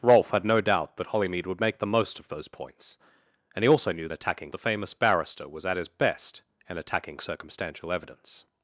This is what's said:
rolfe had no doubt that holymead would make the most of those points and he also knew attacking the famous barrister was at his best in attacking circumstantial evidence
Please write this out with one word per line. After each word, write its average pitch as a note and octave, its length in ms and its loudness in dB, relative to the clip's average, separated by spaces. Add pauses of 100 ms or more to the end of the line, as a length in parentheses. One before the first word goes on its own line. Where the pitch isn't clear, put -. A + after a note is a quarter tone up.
rolfe A#2+ 300 8
had G2+ 140 0
no A2 160 4
doubt G2 360 0
that F2+ 100 -6
holymead F2+ 380 -2
would F#2 140 -6
make A2 180 0
the - 80 -2
most G#2+ 340 0
of - 80 -20
those D2+ 200 -10
points - 500 -14 (580)
and G2+ 80 0
he B2 60 6
also C#3+ 220 4
knew E2 200 -6
attacking D#2+ 420 -6
the F#2 60 -10
famous G#2 360 -4
barrister E2 540 0
was D#2 180 -10
at F#2 120 -2
his E2+ 100 -4
best - 540 -2 (260)
in F2 100 -8
attacking - 420 -6
circumstantial E2 720 -8
evidence - 520 -8 (200)